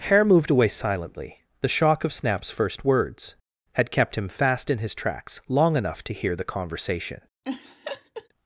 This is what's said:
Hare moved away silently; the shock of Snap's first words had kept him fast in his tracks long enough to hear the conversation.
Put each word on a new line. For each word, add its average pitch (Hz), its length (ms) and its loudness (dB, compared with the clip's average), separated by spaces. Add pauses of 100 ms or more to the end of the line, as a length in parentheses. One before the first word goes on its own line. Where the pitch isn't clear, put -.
Hare 202 200 6
moved 180 240 6
away 123 180 6
silently; 90 760 -4 (180)
the 135 60 0
shock 156 360 2
of 156 80 -2
Snap's - 380 -2
first - 340 -4
words 123 520 0 (380)
had - 180 0
kept - 260 0
him 101 100 -4
fast 131 440 -2
in 120 80 0
his 110 160 -4
tracks - 520 -8
long 151 280 2
enough 95 300 -2
to - 80 -8
hear 92 220 -2
the 87 80 -6
conversation. 87 800 -6 (1200)